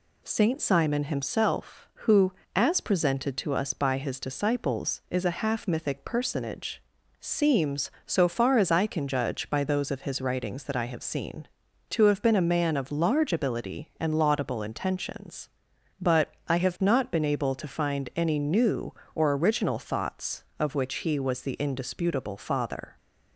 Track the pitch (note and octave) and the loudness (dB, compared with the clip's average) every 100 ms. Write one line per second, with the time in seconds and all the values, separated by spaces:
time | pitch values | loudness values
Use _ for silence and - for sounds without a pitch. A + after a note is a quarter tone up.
0 | _ _ - - G#3+ C4+ - F3 D#3 D3 | _ _ -6 2 2 2 2 4 4 2
1 | D3 C#3+ - - G#3+ - - - - - | 0 -2 -2 0 2 0 -4 -20 -20 -4
2 | - G#3 F#3 - _ - B3 F4+ - F#3 | 4 6 4 -2 _ 0 2 0 0 2
3 | D#3 C3+ - C3 - A#2 C3+ - C#3 C3 | 2 0 -2 -4 -2 -2 -2 -2 0 0
4 | C#3 B2+ C3 - G#3 A#3+ C#3+ A2 - - | -4 -6 -8 -2 -2 0 0 -2 -2 -6
5 | _ F3+ F3+ E3+ A3 A3 - D#3+ - C3+ | _ -2 0 0 -2 -2 -2 -2 -2 -6
6 | - A#3+ B3 C#3 A#2 - - - _ _ | -4 -4 -2 -4 -4 -6 -10 -12 _ _
7 | _ _ - - D4 A#3+ D3 C#3+ - - | _ _ -10 0 2 2 2 -2 -6 -12
8 | - - F3+ - B3 C4 F#3 E3+ G#3+ E3+ | -4 2 2 4 4 4 4 2 0 -2
9 | C#3 B2+ G#2+ E2 - C#3+ C#3+ C#3+ C#3+ C3+ | -2 0 0 -4 -2 -2 0 0 0 -4
10 | - C3 C3 B2+ A#2 B2+ - B2+ A#2+ B2+ | -4 -4 -2 -2 -4 -6 -4 -4 -4 -6
11 | - C#3+ E2+ - D3 _ _ _ _ - | -6 -4 -4 -8 -14 _ _ _ _ 4
12 | G#3 G3+ A3+ G#3+ E3+ F3 E3+ D3 C3+ D3 | 4 6 4 4 4 2 2 0 -2 0
13 | E3+ D4 D#4 E3 C#3 A#2+ G2 E2 D3+ _ | 2 2 2 0 0 -2 -4 -8 -10 _
14 | D#3+ D#3 D3+ D3 C3 A#2+ G#2+ A2+ F#3+ F#3 | -2 2 2 2 0 -4 -4 -2 -2 -2
15 | - - - - - _ _ _ _ _ | -6 -10 -14 -16 -18 _ _ _ _ _
16 | F3 D#3+ - _ - F3 F3+ - G3 A#3+ | 2 2 2 _ -2 2 2 2 2 2
17 | B3 D#3+ D3+ D3 C#3 C3 C#3 - D3 C#3+ | 2 0 0 0 0 -2 -6 -4 -2 -2
18 | C3+ - E3 D3+ D3 F#3+ B3 C3 - - | -4 -2 0 0 2 2 2 0 -4 -12
19 | - - D#3 C#3+ F3 A3 F3+ A#2+ - A#2+ | -10 0 2 4 2 2 0 -2 -2 -2
20 | F2+ - - - _ - D3+ C#3+ B2+ - | -2 -6 -10 -10 _ -4 -2 0 -2 -2
21 | E3+ D3 C3+ B2+ - - D3 C3 B2 - | -2 0 0 -2 -4 -2 -2 -2 -6 -2
22 | E3+ C#3 A2+ G2+ - C3+ A#2+ - - - | -2 -2 -6 -10 -4 -2 -2 -6 -10 -20
23 | _ _ _ | _ _ _